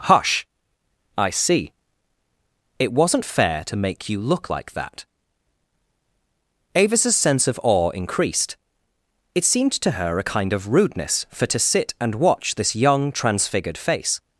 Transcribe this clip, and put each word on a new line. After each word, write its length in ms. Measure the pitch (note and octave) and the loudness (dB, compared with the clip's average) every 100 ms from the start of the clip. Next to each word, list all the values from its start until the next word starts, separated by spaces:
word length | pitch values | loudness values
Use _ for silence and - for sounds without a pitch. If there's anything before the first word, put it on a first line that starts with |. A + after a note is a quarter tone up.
Hush! 420 | - F3+ - - - _ _ _ _ _ _ - | 6 4 4 -4 -6 _ _ _ _ _ _ -2
I 120 | G2 | -2
see. 440 | - - F3 D#2 _ _ _ _ _ _ _ _ _ _ _ | 0 0 0 0 _ _ _ _ _ _ _ _ _ _ _
It 160 | B2 | 0
wasn't 320 | A#2+ E3+ C4 - | 2 2 2 0
fair 380 | - F#2+ D#2 - | 0 2 0 -4
to 100 | G#2 | -2
make 320 | G2 - - | -2 -4 -6
you 120 | G2+ | -4
look 300 | A2+ F3 - | -2 -2 -2
like 260 | D2 - | -8 -6
that." 320 | - C2 - - _ _ _ _ _ _ _ _ _ _ _ _ _ _ _ _ F3 | -10 -10 -12 -20 _ _ _ _ _ _ _ _ _ _ _ _ _ _ _ _ 2
Avis's 400 | G#3 A3+ A#3+ - | 4 2 2 2
sense 320 | D#3+ C3+ - | 2 2 0
of 120 | A#2+ | 0
awe 260 | A#2+ G2 E2+ | 2 2 2
increased. 680 | F#2 F2+ - C#3+ - - - _ _ _ _ _ _ _ | -2 -4 -2 0 -2 -6 -10 _ _ _ _ _ _ _
It 100 | F3+ | -2
seemed 280 | - B3 C4+ | 0 2 0
to 180 | - F#3+ | 0 -2
her 280 | G#2 E2+ E2+ | 0 -2 -2
a 40 | |
kind 300 | - A2 G2 | -2 -2 0
of 160 | G2+ G2+ | -2 2
rudeness 580 | C#3+ G#3 F#2 D#2+ - - | 2 2 -2 -4 -6 -6
for 160 | - B2 | -4 -2
to 140 | A#2 | 0
sit 340 | - G3 - - | 0 0 -2 -4
and 160 | A#2+ G#2+ | -4 2
watch 400 | E3+ - - - | 2 2 -2 -4
this 200 | G2+ A2 | -4 2
young, 360 | C3+ C#3 C#3+ | 2 4 0
transfigured 680 | C#3 A#2+ G2+ - G2+ E2+ E2 | -2 0 0 0 -2 -4 -6
face. 420 | - C#3+ - - _ | -4 -4 -4 -8 _